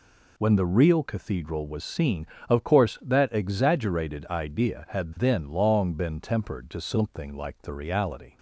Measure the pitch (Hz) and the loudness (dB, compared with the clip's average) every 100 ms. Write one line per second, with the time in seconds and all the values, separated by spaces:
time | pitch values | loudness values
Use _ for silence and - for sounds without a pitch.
0 | _ _ _ _ 107 101 90 95 160 165 | _ _ _ _ 4 4 4 6 6 4
1 | 139 98 - 95 78 78 76 76 - - | 0 -8 -4 -4 -2 -6 -4 -8 -6 -2
2 | 160 87 78 - - 120 - 147 117 - | 0 0 -6 -14 0 0 6 6 6 0
3 | 131 131 135 110 95 98 139 160 110 85 | 0 0 2 0 -2 0 2 2 0 -2
4 | 80 73 73 87 76 78 120 - - 101 | -2 -6 -6 -4 -4 -2 -2 -2 -6 -6
5 | 82 82 127 110 71 82 107 107 92 80 | -6 -2 0 0 -2 0 2 4 2 -2
6 | 85 78 - 113 - 65 67 90 - 107 | -4 -4 -2 -2 -2 -10 -8 -10 -2 -2
7 | 107 - 71 71 71 - - 71 76 95 | -2 -4 -10 -8 -10 -10 -10 -8 -4 -2
8 | 92 69 - _ | -2 -6 -16 _